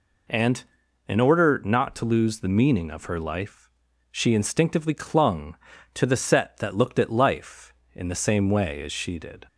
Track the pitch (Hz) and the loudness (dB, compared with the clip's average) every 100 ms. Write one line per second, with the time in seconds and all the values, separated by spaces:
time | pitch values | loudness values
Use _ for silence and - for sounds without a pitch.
0 | _ _ _ 113 117 123 - _ _ _ | _ _ _ 0 0 -2 -8 _ _ _
1 | - 101 127 165 160 139 95 120 135 - | -4 2 4 4 4 2 0 0 -2 -6
2 | 117 113 113 110 92 98 139 107 82 78 | -2 0 0 -2 0 2 4 2 -2 -10
3 | - 87 80 85 98 _ _ _ _ _ | -8 -6 -4 -6 -8 _ _ _ _ _
4 | _ - 120 110 101 - 165 170 156 147 | _ -2 2 2 2 0 0 0 -4 -6
5 | - 160 143 82 73 - - - _ - | -2 2 2 0 -8 -16 -20 -20 _ -4
6 | 127 127 - 147 - _ 104 95 123 - | 0 0 2 2 2 _ -6 0 0 2
7 | 110 113 131 80 - - - _ _ - | 0 2 2 0 -10 -20 -20 _ _ -10
8 | 90 90 - 104 98 104 90 71 76 - | -8 -4 0 2 2 2 0 -6 -8 -8
9 | - 85 82 - - | -8 -8 -12 -18 -20